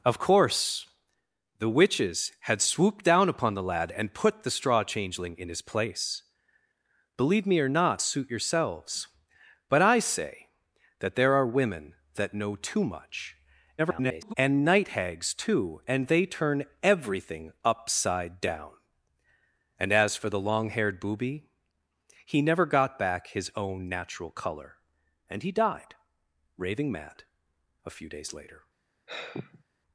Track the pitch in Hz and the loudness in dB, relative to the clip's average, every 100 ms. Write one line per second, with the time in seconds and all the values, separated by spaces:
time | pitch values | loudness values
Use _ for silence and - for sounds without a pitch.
0 | 131 - - 196 139 - - - - _ | 2 2 4 6 6 2 -2 -4 -10 _
1 | _ _ _ _ _ _ 110 117 202 - | _ _ _ _ _ _ 0 4 4 4
2 | 98 80 - _ - 110 - - 196 - | -2 -2 -6 _ -2 0 2 4 2 4
3 | 170 175 190 - 117 98 92 85 85 - | 4 6 4 2 0 0 -2 -2 -2 -4
4 | 110 - 214 - 127 - 135 113 101 110 | -6 0 0 0 -6 -2 2 2 2 -4
5 | 95 90 87 82 87 82 - 110 110 - | -6 -6 -8 -8 -8 -10 -4 -4 -2 -4
6 | - - _ _ _ _ _ _ _ _ | -6 -6 _ _ _ _ _ _ _ _
7 | _ - 135 214 190 175 135 151 175 98 | _ -2 2 2 2 2 2 2 2 0
8 | - 143 131 117 - 165 135 82 - - | -2 -4 -4 -6 -2 0 0 -4 -10 -10
9 | - _ _ _ - _ _ 143 196 240 | -10 _ _ _ -20 _ _ 4 6 4
10 | - - 76 - _ _ _ _ _ _ | 2 -4 -6 -10 _ _ _ _ _ _
11 | 95 - 131 139 127 127 123 85 76 - | -4 2 4 4 2 2 0 -2 -12 -20
12 | _ - 101 104 104 101 - 110 117 78 | _ -6 -4 -2 -6 -6 -6 -2 -2 -4
13 | - - - - _ _ _ - 160 - | -12 -14 -14 -18 _ _ _ -4 -2 0
14 | 131 80 - - 135 143 151 196 185 - | -2 -4 -8 -2 2 4 4 2 2 -4
15 | 90 82 - - - 190 90 78 - 131 | -4 -6 -8 -6 -2 0 -2 -6 -4 -2
16 | 127 165 190 - 151 143 - _ 185 190 | 2 0 0 -2 0 0 -4 _ 2 2
17 | 123 95 - 80 80 _ 117 113 - - | 0 -6 -6 -12 -12 _ 0 0 -2 0
18 | 104 90 87 90 92 78 76 - _ _ | 0 0 -4 -4 -4 -4 -10 -20 _ _
19 | _ _ _ _ _ _ _ _ 95 104 | _ _ _ _ _ _ _ _ 2 4
20 | 107 - 107 101 101 110 110 113 104 92 | 4 0 -4 -2 0 0 -2 -2 -2 -2
21 | 101 107 127 147 _ _ _ _ _ _ | -6 -4 -6 -8 _ _ _ _ _ _
22 | _ - - 151 151 165 160 143 131 - | _ -20 0 2 4 4 4 4 2 0
23 | 95 90 - 101 90 - 98 95 90 90 | -2 -2 -4 -8 -6 -6 -6 -6 -6 -6
24 | 87 - 82 - 90 76 67 _ _ _ | -8 -12 -12 -8 -8 -8 -14 _ _ _
25 | _ _ _ 101 180 190 220 - - - | _ _ _ -8 -4 0 0 -2 -14 -20
26 | _ _ _ _ _ - 90 110 147 90 | _ _ _ _ _ -8 -4 -2 -4 -4
27 | 73 - - _ _ _ _ _ - - | -10 -20 -20 _ _ _ _ _ -16 -14
28 | 78 76 76 76 - - _ _ _ _ | -14 -12 -12 -14 -16 -20 _ _ _ _
29 | - - - - - - _ _ _ | -16 -14 -10 -12 -14 -20 _ _ _